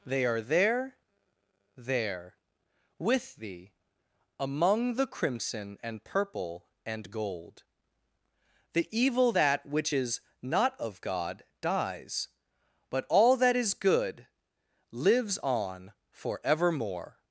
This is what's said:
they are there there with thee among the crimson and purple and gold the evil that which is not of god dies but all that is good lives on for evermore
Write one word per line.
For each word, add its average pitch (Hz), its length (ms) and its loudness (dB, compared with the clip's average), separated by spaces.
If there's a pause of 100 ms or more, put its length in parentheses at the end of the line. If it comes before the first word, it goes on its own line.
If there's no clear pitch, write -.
they 131 200 0
are 117 160 0
there 214 560 0 (800)
there 110 600 -4 (640)
with 233 380 0
thee 95 360 -12 (680)
among 185 560 0
the 262 120 0
crimson 113 760 -4
and 113 220 -10
purple 95 640 -4 (200)
and 110 240 -8
gold 98 540 -6 (1080)
the 165 180 0
evil 247 420 2
that 151 360 2
which 147 280 -2
is 127 280 -2 (220)
not 185 360 0
of 104 220 -6
god 92 440 -4 (160)
dies 107 680 -4 (600)
but 131 180 -2
all 233 280 6
that 247 200 4
is 226 180 0
good 123 520 2 (640)
lives 208 480 2
on 98 540 -2 (180)
for 110 340 -6
evermore 135 720 0 (120)